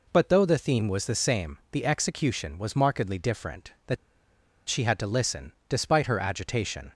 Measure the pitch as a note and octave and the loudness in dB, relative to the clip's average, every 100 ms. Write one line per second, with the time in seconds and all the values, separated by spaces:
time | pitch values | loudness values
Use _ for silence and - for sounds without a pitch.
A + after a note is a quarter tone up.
0 | _ F3+ D#3+ F#3 F#3+ D3+ - B2 G#2 G2 | _ 2 6 4 6 2 2 2 2 -2
1 | - A2 - A2+ D#2+ D2 _ D3 D3+ D3+ | -2 -2 0 0 -2 -10 _ -2 0 0
2 | - - C#3+ - D#2 E2 G#2+ C#3 C#3 - | -2 0 -2 -2 -8 -8 -4 2 2 2
3 | G2+ F#2+ A#2+ A2 - - - _ - B2+ | -4 -2 -4 -4 -8 -12 -18 _ -8 -8
4 | _ _ _ _ _ _ - - A#2 A2 | _ _ _ _ _ _ -6 -2 0 0
5 | G#2 A#2+ A#2+ - C2+ _ _ B2+ - D#3 | 0 0 -2 -6 -12 _ _ -4 2 2
6 | B2+ G#2+ F#2+ F#2+ F#2+ A#2+ F#2+ - G#2 | 2 0 -2 -4 -4 -2 -2 -8 -12